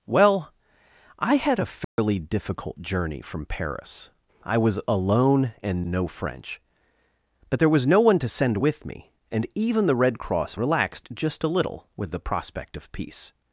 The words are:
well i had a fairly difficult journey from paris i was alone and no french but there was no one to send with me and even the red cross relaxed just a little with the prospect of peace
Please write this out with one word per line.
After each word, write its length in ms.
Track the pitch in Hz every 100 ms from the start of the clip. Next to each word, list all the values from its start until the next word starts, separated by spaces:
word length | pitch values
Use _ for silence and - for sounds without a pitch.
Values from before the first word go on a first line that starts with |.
well 460 | - 123 202 196 151 _ _ _ _ _ _ -
i 160 | 208
had 240 | 277 294 233
a 60 |
fairly 520 | 113 - - - 107 101
difficult 640 | 80 104 - 92 - -
journey 400 | 90 92 82 71
from 240 | - 82
paris 640 | 73 - 78 - - - - _ _ _
i 140 | - 113
was 220 | 113 95 -
alone 680 | 101 95 110 135 139 131 -
and 220 | 101 90
no 220 | 87 90 90
french 540 | - 73 64 - - _ _ _ _ _ _ _ _ _
but 80 | 131
there 120 | 160
was 160 | 151 127
no 140 | 190
one 200 | 233 185
to 80 | 123
send 300 | - 131 101
with 280 | 143 -
me 220 | 73 - - _ _
and 140 | 113 -
even 320 | - 226 220 190
the 80 |
red 240 | 123 127 117
cross 400 | - 87 73 -
relaxed 520 | 127 156 98 - -
just 320 | 113 156 -
a 40 | 156
little 380 | 180 - - _ -
with 140 | 92
the 80 | 90
prospect 580 | - 90 - - - 78
of 140 | -
peace 400 | - - - - _ _